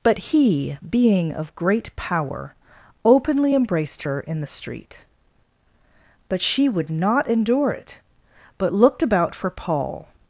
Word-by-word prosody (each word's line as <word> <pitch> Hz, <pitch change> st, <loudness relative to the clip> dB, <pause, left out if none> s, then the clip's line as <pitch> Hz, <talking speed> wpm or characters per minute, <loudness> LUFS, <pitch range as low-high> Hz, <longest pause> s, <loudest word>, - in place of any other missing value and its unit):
But 225 Hz, -3 st, +4 dB
he, 195 Hz, -, +1 dB
being 205 Hz, -10 st, +2 dB
of 155 Hz, 0 st, -9 dB
great 195 Hz, +6 st, -1 dB
power, -, -, -5 dB, 0.5 s
openly 275 Hz, +4 st, +4 dB
embraced 175 Hz, -, -1 dB
her 140 Hz, -1 st, -4 dB
in 160 Hz, -1 st, -7 dB
the 145 Hz, -, -7 dB
street. -, -, -9 dB, 1.3 s
But 185 Hz, -1 st, -3 dB
she 275 Hz, +7 st, +4 dB
would 165 Hz, -, -2 dB
not 200 Hz, -, 0 dB
endure 235 Hz, +5 st, +2 dB
it, -, -, -12 dB, 0.6 s
but 185 Hz, -2 st, -1 dB
looked 250 Hz, +10 st, +4 dB
about 200 Hz, -, +1 dB
for 185 Hz, -, -4 dB
Paul. 160 Hz, -6 st, -6 dB
200 Hz, 135 wpm, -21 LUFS, 160-245 Hz, 1.3 s, But